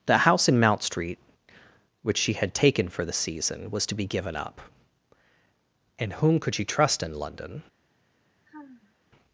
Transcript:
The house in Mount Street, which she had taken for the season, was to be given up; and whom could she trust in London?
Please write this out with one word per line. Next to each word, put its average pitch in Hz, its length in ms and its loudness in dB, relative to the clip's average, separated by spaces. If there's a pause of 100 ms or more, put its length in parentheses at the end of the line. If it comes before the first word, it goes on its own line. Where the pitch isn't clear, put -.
The 101 120 6
house 175 300 4
in 127 100 6
Mount 110 220 6
Street, - 380 -6 (800)
which 110 160 -2
she - 160 0
had 101 220 -4
taken 117 340 2
for 87 160 -6
the 82 80 -8
season, 80 560 -6
was 107 160 -2
to - 100 -6
be 104 120 -4
given 92 280 -4
up; - 240 -8 (1400)
and 101 140 -6
whom 160 260 2
could - 160 -2
she 104 100 -4
trust - 380 0
in 80 160 -8
London? 76 420 -10 (1700)